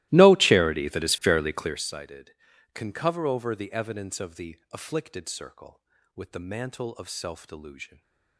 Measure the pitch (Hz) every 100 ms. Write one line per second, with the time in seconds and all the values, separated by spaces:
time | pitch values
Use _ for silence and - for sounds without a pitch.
0 | _ 156 196 180 - 101 82 78 73 80
1 | 80 - 101 80 76 - 82 71 - 76
2 | 71 69 67 _ _ _ _ - 110 -
3 | 165 170 151 127 117 104 101 113 110 104
4 | 98 - 92 82 85 80 _ - - 156
5 | - 92 82 - 67 - 71 _ _ _
6 | _ - 90 95 90 107 127 - 120 113
7 | 92 - 90 82 - 80 76 69 - 73
8 | _ _ _